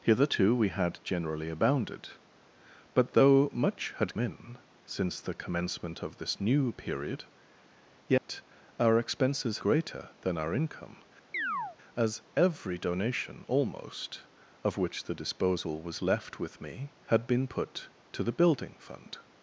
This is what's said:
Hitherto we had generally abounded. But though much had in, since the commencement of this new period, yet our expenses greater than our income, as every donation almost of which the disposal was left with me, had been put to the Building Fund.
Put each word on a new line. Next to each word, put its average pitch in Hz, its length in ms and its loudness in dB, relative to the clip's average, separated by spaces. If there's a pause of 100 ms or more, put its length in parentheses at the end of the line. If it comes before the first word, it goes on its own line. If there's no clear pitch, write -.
Hitherto 113 540 4
we 113 140 2
had 87 340 0
generally 80 440 -2
abounded. 113 600 0 (880)
But 123 180 4
though 139 400 8
much 139 440 0
had - 200 0
in, 117 400 -4 (280)
since - 340 -4
the 90 140 -6
commencement 87 680 -6
of 80 140 -8
this - 240 -8
new 127 320 2
period, 78 540 -6 (840)
yet - 320 0 (400)
our 113 180 6
expenses 127 600 0
greater - 540 0 (100)
than 87 160 0
our 80 160 0
income, - 480 -4 (920)
as 113 260 -2 (140)
every 147 420 0
donation 92 720 -4
almost - 760 -4 (360)
of 104 160 0
which 90 260 -2
the 90 100 -4
disposal 85 680 -2
was 85 200 -8
left 95 360 0
with 82 220 -8
me, 87 340 -10 (120)
had 117 200 2
been 127 220 2
put - 420 -6 (220)
to - 120 -2
the 113 80 0
Building 151 480 2
Fund. - 380 -16 (240)